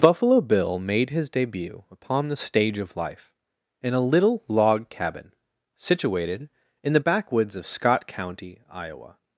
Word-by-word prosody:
Buffalo 240 +11 +7
Bill 95 - +1
made 105 +7 0
his 155 -2 -2
debut 115 -10 -4
upon 140 +3 -3
the 145 - -3
stage 110 -5 0
of 95 -4 -8
life - - -8 0.5
in 125 0 -2
a 125 - +2
little 190 - +3
log 110 +1 +3
cabin - - -7 0.4
situated 95 - -2 0.3
in 145 - -1
the 150 - +7
backwoods 140 - +1
of 90 - -10
Scott - - +1
County, 90 +1 -10
Iowa. 85 -3 -13
115 Hz, 145 wpm, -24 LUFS, 95-150 Hz, 0.5 s, Buffalo